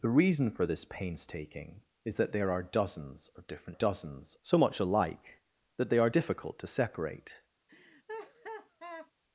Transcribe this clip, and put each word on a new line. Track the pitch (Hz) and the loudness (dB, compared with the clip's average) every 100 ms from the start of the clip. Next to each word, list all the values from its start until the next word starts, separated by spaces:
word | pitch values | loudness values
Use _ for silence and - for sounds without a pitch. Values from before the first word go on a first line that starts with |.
The | 117 | 4
reason | 127 185 151 123 | 6 6 4 2
for | - | 2
this | 85 80 | 0 0
painstaking | - - 92 82 - 82 76 - 76 90 _ _ | -4 -6 -4 0 -2 -2 -10 -12 -14 -18 _ _
is | 113 101 | -6 0
that | 110 | 0
there | 104 98 | 2 0
are | 90 | 0
dozens | 90 110 98 87 71 71 - - | 0 0 0 -2 -8 -10 -10 -12
of | |
different | - 90 - | -14 -14 -12
dozens, | 85 107 98 78 69 80 - | -2 0 0 -6 -10 -12 -12
so | - 175 | 2 4
much | 135 - | 6 4
alike | 92 104 82 - - - _ _ _ - | 2 2 2 -4 -18 -20 _ _ _ -6
that | 120 | 2
they | 117 | 4
are | 117 | 4
difficult | - 165 95 - - | 2 0 -4 -6 -6
to | 90 | -2
separate. | - 117 - 78 - - - _ _ _ - - _ - 440 - _ 415 440 _ _ 349 330 311 _ _ | 0 0 -2 -6 -6 -14 -16 _ _ _ -20 -20 _ -14 -14 -14 _ -12 -12 _ _ -14 -14 -16 _ _